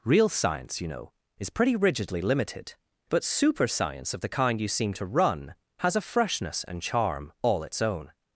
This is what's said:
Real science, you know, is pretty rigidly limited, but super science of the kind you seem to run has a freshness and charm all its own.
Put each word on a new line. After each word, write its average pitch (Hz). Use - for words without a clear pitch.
Real 202
science, 71
you 87
know, 64
is -
pretty 247
rigidly 131
limited, 117
but 170
super 285
science 69
of -
the 107
kind 123
you 107
seem 101
to 101
run 95
has 175
a 208
freshness -
and 87
charm 78
all 104
its -
own. 85